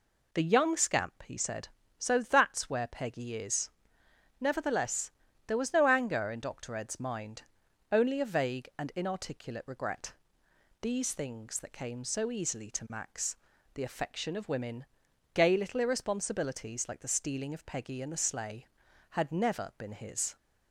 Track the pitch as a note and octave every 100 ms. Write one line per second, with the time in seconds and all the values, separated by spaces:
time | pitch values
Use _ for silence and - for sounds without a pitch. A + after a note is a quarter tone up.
0 | _ _ _ - E3 A#3 D#4+ E4 - -
1 | F2 _ - - - G#2+ - - _ _
2 | - B3 A#3 C#4+ A3+ - - B2+ A#2 -
3 | B2 A#2+ A#2+ A2+ G2+ - - _ _ _
4 | _ _ _ _ C4+ D4 D4+ G#3+ B2 -
5 | - _ _ _ - A3 C4 E4 C#4+ C4
6 | A#3+ C#3 G#2 A#2 B2+ - - A2+ A2 -
7 | C3 A2+ G#2+ A2 - _ _ _ _ G#3+
8 | B3 C#4 B3+ E3 C3 B2+ - - D3 -
9 | F#3 F#3 - - - A2+ - B2+ A2+ -
10 | - - _ _ _ _ _ _ A3+ B3
11 | B3+ - C#3 A2+ A2 - - - B2 A#2+
12 | B2+ - A3+ A#3 F3 A2+ G#2 - A2+ A2
13 | - - - - _ _ _ - C3+ -
14 | G#3+ - - F#3+ G#3 C3+ A#2+ A#2 C3 _
15 | _ _ _ - E3+ F#3+ G3 B3+ A#3+ B3+
16 | - G3+ - G#3 C#3 - A2 A#2+ - -
17 | C3+ - D3+ C3+ C#3 D#3 - C#3 A#2+ C3
18 | C3+ D#3+ - C3 A2 A2 - _ _ -
19 | _ - D3+ E3 A#3 F#3+ G2 _ G#2 G#2
20 | G#2+ - - - _ _ _